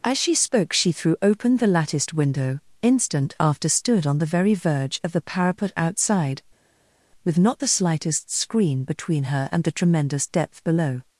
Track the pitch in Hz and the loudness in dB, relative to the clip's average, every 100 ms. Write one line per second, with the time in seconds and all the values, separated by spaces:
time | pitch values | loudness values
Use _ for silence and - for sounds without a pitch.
0 | 226 269 - 320 - 247 165 - 180 156 | -2 -2 0 0 2 0 0 0 0 0
1 | 165 156 202 208 240 247 220 170 151 147 | 0 2 2 2 2 2 4 2 0 -4
2 | - 156 143 135 131 135 - - 233 262 | -2 0 0 0 -4 -6 -10 -2 2 2
3 | - 147 135 - 156 143 165 - - 220 | 0 -2 -2 0 0 2 -2 -2 2 2
4 | 147 147 156 175 196 202 170 143 135 - | 2 0 0 2 2 2 0 -2 -2 -6
5 | 175 165 - 185 180 185 196 - 165 - | -4 -4 -4 -2 -2 0 -4 -2 -2 -2
6 | - 202 143 135 _ _ _ _ _ _ | 0 0 0 -4 _ _ _ _ _ _
7 | _ - 180 165 202 - 262 - 175 160 | _ -6 -2 4 2 2 -2 0 0 0
8 | 165 151 - - - 226 180 131 135 156 | -2 -4 -6 -8 -2 0 0 0 -4 -6
9 | - 156 135 139 135 170 165 - 175 165 | -2 -2 0 -2 -2 -2 -2 0 2 2
10 | 143 143 - 175 147 - - 165 151 127 | 0 -2 -2 -2 -4 -6 -2 0 0 -4
11 | - | -10